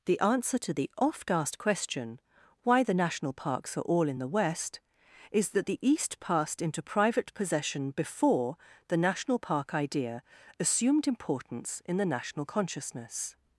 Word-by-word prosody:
The 180 - +3
answer 250 +5 +3
to 185 -8 -3
the 140 -3 -2
oft 275 +1 0
asked 165 -5 +1
question 135 - -1 0.4
why 250 +1 +7
the 210 -6 +1
national 165 -6 0
parks 130 -1 -4
are - - 0
all 170 -2 +3
in 135 -3 -3
the 130 0 -4
west 175 -1 0 0.5
is 210 -3 +3
that 195 -2 +1
the 195 - -2
east 290 +7 +2
passed 160 -3 0
into 160 -1 -2
private 220 - +2
possession 150 -7 -1
before 150 - +1 0.3
the 175 - +1
national 195 - +2
park 150 -5 -2
idea 135 -5 -2 0.4
assumed 270 - +4
importance 140 - -3
in 180 +1 -1
the 205 - +2
national 150 -1 -3
consciousness. 150 - -4
170 Hz, 155 wpm, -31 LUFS, 145-215 Hz, 0.5 s, why